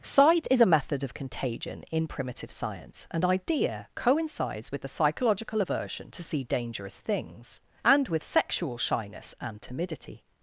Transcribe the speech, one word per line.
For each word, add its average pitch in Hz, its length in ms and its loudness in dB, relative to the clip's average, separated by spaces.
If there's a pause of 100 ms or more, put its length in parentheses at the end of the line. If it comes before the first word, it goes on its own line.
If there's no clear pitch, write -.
Sight 302 460 6
is 240 120 6
a 226 40 10
method 147 380 2
of 135 100 -6
contagion - 760 -6
in 160 160 0
primitive - 440 -2
science, 98 600 0
and 170 120 0
idea 180 720 0
coincides 156 760 0
with 135 100 -4
the 139 60 -8
psychological 214 760 0
aversion 113 540 -4
to 175 100 -4
see 139 220 2
dangerous 117 560 -4
things, - 600 -6 (240)
and 269 220 4
with 165 160 0
sexual - 560 -2
shyness 104 600 -2
and 110 200 -8
timidity. 127 600 -6 (200)